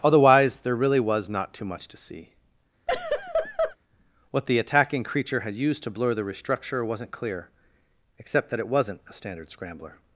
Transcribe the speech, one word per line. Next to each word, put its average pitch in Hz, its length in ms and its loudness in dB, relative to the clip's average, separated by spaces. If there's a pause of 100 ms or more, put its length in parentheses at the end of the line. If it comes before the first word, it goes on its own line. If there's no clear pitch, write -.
Otherwise 139 580 8
there 123 140 -2
really 135 240 2
was 107 300 0
not 101 240 -4
too - 120 -10
much 90 220 -8
to - 100 -18
see. - 320 -16 (2000)
What 135 160 -2
the 120 120 2
attacking 131 460 2
creature 131 360 -2
had 107 140 -8
used 143 300 -2
to 117 60 -6
blur 117 240 0
the 107 80 -2
restructure 117 640 -4
wasn't 110 260 -6
clear, 95 380 -8 (680)
except - 320 -2
that 113 100 -2
it 104 80 -4
wasn't 113 400 -2
a - 60 -18
standard 82 360 -12
scrambler. 80 480 -14 (180)